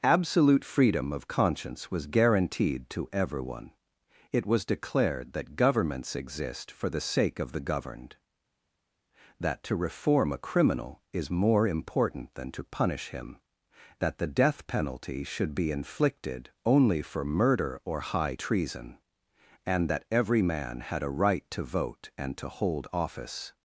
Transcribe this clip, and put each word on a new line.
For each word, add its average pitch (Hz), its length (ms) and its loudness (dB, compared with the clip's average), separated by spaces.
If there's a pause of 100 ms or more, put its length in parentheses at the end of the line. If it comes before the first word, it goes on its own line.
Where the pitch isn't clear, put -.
Absolute 147 600 6
freedom 73 480 4
of 71 140 -6
conscience - 640 0
was 78 160 -2
guaranteed 92 840 4
to - 240 -4
everyone; 65 580 -4 (600)
it 104 160 2
was 110 180 2
declared 80 680 0
that 69 220 -6
governments 87 600 2
exist 67 560 -6
for - 180 -4
the 78 120 -2
sake - 360 0
of 65 140 -4
the 76 80 -4
governed, 65 560 -6 (1200)
that 82 220 -2
to - 140 -2
reform 87 560 2
a 67 80 -6
criminal 71 640 0 (100)
is 78 160 -4
more 104 380 4
important 80 680 -2
than 65 180 -8
to - 120 -10
punish - 460 -4
him, 62 280 -10 (600)
that 82 180 -2
the 87 80 0
death 123 400 0
penalty 69 580 -4
should 78 300 -4
be 82 160 0
inflicted 73 800 -4 (160)
only 113 380 4
for 76 200 -6
murder 82 600 0
or 80 160 -4
high 76 340 -2
treason, 65 680 -4 (680)
and 90 240 2
that 76 220 -2
every 113 320 2
man 71 360 -2
had 73 220 -6
a 71 80 -4
right 87 400 0
to 85 140 -6
vote 69 520 -6
and 67 220 -6
to 71 100 -10
hold 80 460 -4
office. - 580 -6 (240)